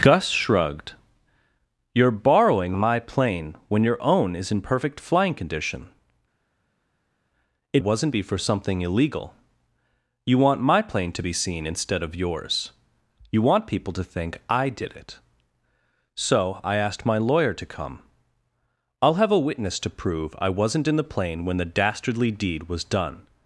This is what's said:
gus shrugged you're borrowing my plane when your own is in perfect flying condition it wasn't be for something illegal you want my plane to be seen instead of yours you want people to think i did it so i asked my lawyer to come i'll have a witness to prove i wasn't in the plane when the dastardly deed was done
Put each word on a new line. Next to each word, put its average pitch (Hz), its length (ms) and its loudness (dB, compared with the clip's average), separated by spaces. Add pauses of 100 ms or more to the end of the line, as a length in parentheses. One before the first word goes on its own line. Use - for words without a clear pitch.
gus 165 280 6
shrugged 80 640 0 (1000)
you're 120 240 4
borrowing 135 580 4
my 113 240 2
plane 95 560 -2 (120)
when 107 160 2
your 113 180 0
own 131 340 0
is 92 160 -6
in 107 80 0
perfect 131 400 -4
flying 180 360 0
condition 76 540 -8 (1800)
it 139 120 4
wasn't 113 380 2
be 110 120 -2
for 92 160 -4
something 98 420 -2
illegal 98 540 0 (920)
you 127 140 4
want 135 340 4
my 202 80 4
plane 92 320 -4
to 92 100 -6
be 87 140 -4
seen 82 320 -4
instead 85 380 -4
of 80 100 -8
yours 87 560 -4 (600)
you 110 100 4
want 180 320 2
people 95 200 -4
to 92 100 -4
think 85 440 -8
i 131 220 0
did - 220 -10
it - 260 -18 (960)
so 95 500 0
i 101 120 0
asked 104 280 -2
my 110 140 2
lawyer 123 360 0
to - 120 -10
come - 380 -12 (1000)
i'll 165 200 4
have 208 100 4
a 170 140 4
witness 110 340 -4
to - 100 -4
prove 80 480 -4
i 95 120 0
wasn't 113 380 0
in 156 100 2
the 151 140 -4
plane 85 340 -2
when 90 120 0
the 85 160 -2
dastardly 110 560 0
deed 87 400 -4
was 85 140 -4
done 85 420 -4 (200)